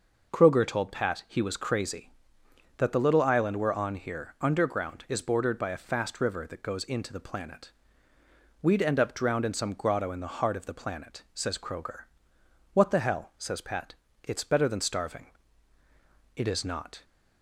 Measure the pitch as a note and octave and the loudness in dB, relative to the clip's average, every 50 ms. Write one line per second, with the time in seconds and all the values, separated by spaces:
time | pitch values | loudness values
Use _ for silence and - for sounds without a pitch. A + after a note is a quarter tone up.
0 | _ _ _ _ _ _ - - E3+ D#3+ B2+ B2 A2 - - G#2 G2 - - - | _ _ _ _ _ _ 6 8 8 8 8 6 0 2 0 -4 -4 -4 -4 -4
1 | A2+ F#2 F2 - - _ - B2 G#2+ G2 F#2 - - - A#2+ G#2 F#2+ - - E2+ | -2 -2 -2 -4 -10 _ -2 -2 0 0 -4 -6 -2 -2 -2 -2 -2 -4 -8 -12
2 | - - - - _ _ _ _ _ _ - - _ _ _ - C3 A#2+ - A#2+ | -14 -20 -20 -20 _ _ _ _ _ _ -20 -20 _ _ _ -2 -2 2 2 2
3 | B2 D3 D3+ D#3 C3+ C3+ B2+ A#2+ A2 G#2 G2+ G2+ G#2+ A2 G2 G#2 G2+ G2+ G2+ F#2+ | 4 6 6 6 6 6 4 4 2 2 0 2 2 2 2 2 -2 -2 -4 -6
4 | - F2+ F2 D#2 D2 - - _ - C#3+ D3+ E3 E3+ C3+ - G#2+ F2 D#2+ - - | -8 -8 -8 -8 -10 -12 -8 _ 0 2 4 4 2 2 0 -4 -4 -4 -8 -14
5 | - - B2 G#2+ - - A#2 A#2 B2 B2 A2+ - G#2+ F#2+ F2+ - - - B2+ A#2+ | -8 -6 -6 -4 0 0 2 2 2 0 0 0 -2 -4 -4 -8 -4 -4 -4 -2
6 | A2 - - - B2+ A#2 F#2+ F2 D#2 - E2+ - - G#2+ G2 F#2 - - C3+ A#2 | -2 -6 -2 0 -2 0 0 -4 -10 -10 -12 -8 -6 -6 -6 -6 -6 -6 -6 -6
7 | A2 - - F#2 - - - G2+ E2+ D#2 - - - - _ _ _ _ _ _ | -6 -8 -12 -12 -12 -8 -10 -8 -8 -10 -14 -18 -20 -20 _ _ _ _ _ _
8 | _ _ _ _ _ _ _ _ _ _ _ _ - D#3+ G3+ G3+ F3+ D3+ C#3+ C3 | _ _ _ _ _ _ _ _ _ _ _ _ 2 2 4 4 2 2 4 4
9 | A#2+ - - - B2 A#2+ A#2 A#2 A2+ A2+ G2+ - A#2 G2+ F#2+ - - A2 G2+ G2+ | 2 2 2 0 0 2 2 2 0 -2 -2 -2 -4 -4 -6 0 2 2 2 2
10 | G2 F#2 F2+ F2+ F2+ F2 - - - A2+ G2+ F#2+ - - F2 - - G#2+ F2 D#2 | 0 -4 -4 -6 -8 -8 -2 0 0 0 0 -2 -6 -10 -12 -8 -8 -8 -8 -8
11 | D2+ - - - - _ _ - - G2+ F#2 - - - F#2+ E2+ E2+ - - - | -12 -14 -18 -20 -20 _ _ -6 -4 -4 -4 -6 -8 -8 -8 -8 -8 -10 -12 -14
12 | - _ _ _ _ _ _ _ _ _ _ _ _ _ _ G3 G3+ G3 - E3+ | -20 _ _ _ _ _ _ _ _ _ _ _ _ _ _ 4 4 4 4 0
13 | A#2 B2+ G2+ D#2 - - _ _ - - F#2+ - - - G#2 F2+ - _ - _ | 2 0 -2 -2 -6 -14 _ _ -6 -6 -6 -6 -6 -6 -6 -6 -6 _ -20 _
14 | _ _ _ _ - - A2+ - - _ D3 D3 D3 B2 A2 G2 - - - F#2 | _ _ _ _ -8 -8 -6 -6 -2 _ 2 2 2 2 0 -2 -4 -2 -2 -4
15 | F2 D#2+ - - - - _ _ _ _ _ _ _ _ _ _ _ _ _ _ | -4 -4 -8 -14 -18 -20 _ _ _ _ _ _ _ _ _ _ _ _ _ _
16 | _ _ _ _ _ _ _ - A#2+ A2 F#2 - - F#2 F2 D#2 - - - - | _ _ _ _ _ _ _ -4 -2 -2 -2 -2 -4 -4 -6 -6 -8 -12 -18 -20
17 | - _ _ _ _ _ _ _ | -20 _ _ _ _ _ _ _